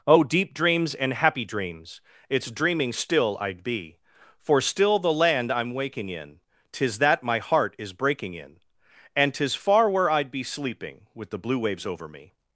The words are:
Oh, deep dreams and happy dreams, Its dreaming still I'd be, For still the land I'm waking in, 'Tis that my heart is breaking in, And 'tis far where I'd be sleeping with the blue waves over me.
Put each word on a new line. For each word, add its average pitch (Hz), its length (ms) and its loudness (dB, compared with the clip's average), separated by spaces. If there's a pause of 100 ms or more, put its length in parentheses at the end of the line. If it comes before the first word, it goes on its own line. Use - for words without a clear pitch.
Oh, 160 160 8
deep 180 300 0
dreams 170 420 0
and 131 180 -2
happy 156 320 0
dreams, 87 560 -8 (280)
Its 135 200 -2
dreaming 139 440 -2
still 123 460 0
I'd 95 240 -6
be, 95 340 -6 (420)
For 139 220 4
still 208 380 2
the 175 140 0
land 151 380 2
I'm 120 220 -2
waking 131 360 -6
in, 78 300 -10 (320)
'Tis 120 280 -2
that 147 240 4
my 117 160 0
heart 117 380 0
is 101 160 -10
breaking 123 400 -2
in, 73 260 -16 (560)
And 143 180 2
'tis 143 220 -2
far 214 340 4
where 190 200 2
I'd 147 220 0
be 131 120 -6
sleeping 107 720 -10
with 107 160 -12
the 107 80 -6
blue 120 220 -2
waves 104 260 -2
over 85 220 -6
me. 76 260 -18 (220)